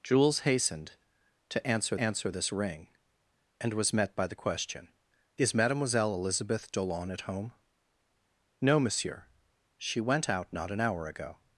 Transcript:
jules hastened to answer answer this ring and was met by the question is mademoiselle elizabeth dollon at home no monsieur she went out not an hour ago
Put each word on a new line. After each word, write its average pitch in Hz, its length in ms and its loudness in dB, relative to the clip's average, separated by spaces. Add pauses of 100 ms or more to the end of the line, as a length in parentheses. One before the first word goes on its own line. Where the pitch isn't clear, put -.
jules 139 360 6
hastened 120 540 0 (560)
to - 160 -2
answer 113 320 0
answer 107 320 0
this 92 220 -4
ring 92 360 -4 (720)
and 113 140 -2
was 107 200 0
met 104 220 0
by 95 100 0
the 87 100 -8
question - 540 -6 (480)
is 131 160 2
mademoiselle 117 600 2
elizabeth 95 580 -2
dollon 92 380 -2
at 92 120 -6
home 101 300 -6 (1080)
no 143 200 6
monsieur - 460 -2 (520)
she - 220 -4
went 135 280 2
out 92 240 -2
not 90 200 -4
an 101 80 -2
hour 90 280 0
ago 76 300 -10 (200)